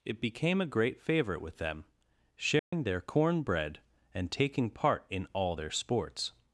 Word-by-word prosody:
It 110 - -5
became 160 - +2
a - - +1
great 120 -4 +1
favorite 160 0 +1
with - - -11
them, 80 -1 -4 0.5
sharing 155 +2 +2
their 90 -5 -1
corn 155 - +3
bread, 75 - -1 0.3
and 90 0 -4
taking 135 -3 +2
part - - +2
in 95 -1 -4
all 95 -3 0
their 75 -1 -7
sports. - - -1
115 Hz, 165 wpm, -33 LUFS, -, 0.5 s, corn